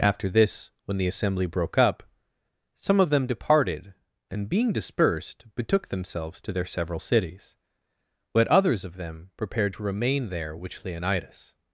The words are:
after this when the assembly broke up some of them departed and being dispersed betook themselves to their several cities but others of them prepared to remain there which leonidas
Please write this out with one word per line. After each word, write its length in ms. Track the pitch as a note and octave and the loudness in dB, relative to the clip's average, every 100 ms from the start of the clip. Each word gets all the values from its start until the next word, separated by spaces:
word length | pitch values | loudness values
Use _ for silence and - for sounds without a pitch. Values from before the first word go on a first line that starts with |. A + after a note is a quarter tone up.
after 280 | G#2 - G2 | 2 0 0
this 420 | G2+ G#2+ - - _ | 4 4 0 -16 _
when 120 | - G2 | -6 0
the 100 | F#2 | 0
assembly 400 | - G2+ F#2+ F2+ | 0 -2 0 0
broke 320 | F2+ E2+ - | 0 0 4
up 260 | A#2 - - _ _ _ _ _ _ | 2 2 -16 _ _ _ _ _ _
some 280 | _ - G3+ | _ 0 2
of 100 | F3 | 4
them 160 | C#3+ B2+ | 2 0
departed 720 | A#2+ - D#3+ G#2+ D2+ F#2 - _ _ _ | -4 4 4 4 -2 -8 -20 _ _ _
and 180 | G#2 G2+ | -6 -2
being 240 | F#3 B3 | 0 0
dispersed 720 | A#2+ - - D3 D#2+ - - - - | -2 -4 0 2 2 -6 -20 -12 -8
betook 320 | A2+ G3 - | 0 -2 0
themselves 520 | F#2+ F2+ E2+ D#2+ - | -6 -4 -6 -6 -8
to 120 | - | -6
their 120 | F#2 F2 | -4 -4
several 340 | - E2 E2 | -4 -4 -6
cities 560 | - A#2 F2 F2+ - _ _ _ _ _ _ _ _ | 2 2 2 -10 -20 _ _ _ _ _ _ _ _
but 160 | A2+ A2+ | 2 4
others 380 | E3+ F#3+ G#2+ F2+ | 4 4 0 -4
of 100 | F#2 | -8
them 360 | E2 D#2+ F2+ - | -8 -8 -14 -8
prepared 360 | G#2+ A#2 G#2 | -6 0 -2
to 120 | F#2+ | -2
remain 440 | G#2 G2+ B2 C#3 A2+ | -4 -2 -2 -2 -4
there 280 | F2 D#2 | -6 -6
which 280 | D#2+ F2+ - | -8 -10 -8
leonidas 720 | F#2+ E2 F2+ F#2+ - - - _ _ | -8 -4 -2 -2 -4 -20 -20 _ _